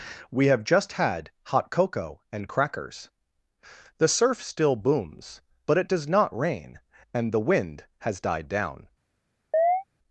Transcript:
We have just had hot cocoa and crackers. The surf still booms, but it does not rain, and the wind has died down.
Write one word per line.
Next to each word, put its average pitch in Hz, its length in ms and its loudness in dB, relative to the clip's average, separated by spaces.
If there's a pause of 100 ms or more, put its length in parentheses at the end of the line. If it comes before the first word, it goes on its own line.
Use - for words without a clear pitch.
(300)
We 135 160 4
have 127 160 4
just 175 300 2
had 95 380 -2 (160)
hot - 240 0
cocoa 110 500 -2 (100)
and 104 160 -8
crackers. - 600 -4 (880)
The 160 100 4
surf 240 340 2
still 147 340 0
booms, 107 680 -2 (240)
but 151 120 4
it 180 120 0
does 160 200 -2
not 190 280 2
rain, 104 440 -4 (340)
and 117 180 0
the 110 80 2
wind 107 460 0 (140)
has 101 200 -6
died 82 280 -4
down. 90 420 -6 (1200)